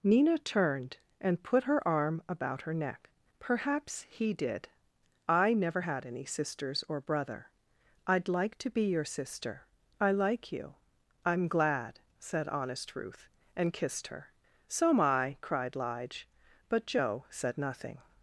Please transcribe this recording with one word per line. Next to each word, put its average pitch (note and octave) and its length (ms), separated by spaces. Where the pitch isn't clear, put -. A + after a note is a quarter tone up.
Nina C#4 340
turned C#3+ 600
and F3+ 240
put B3+ 220
her C#4+ 220
arm D#3+ 400
about C3+ 360
her D#3 100
neck. D#3 360
"Perhaps - 680
He A3 240
did. A#2+ 360
I F#3 240
never F3+ 280
had D3+ 260
any B2 200
sisters - 640
or D3 140
brother. C#3 500
I'd F#3 220
like F#3 300
to B3 120
be A3 120
your E3+ 220
sister. - 600
I G3+ 140
like G3+ 380
you." C3+ 240
"I'm F3 220
glad," D3+ 520
said - 280
honest C3 480
Ruth, - 320
and E3+ 180
kissed - 340
her. - 240
"So'm E4 340
I," C3+ 400
cried B2+ 340
Lige; B2 540
but A3+ 160
Joe B2+ 440
said - 280
nothing. C3+ 420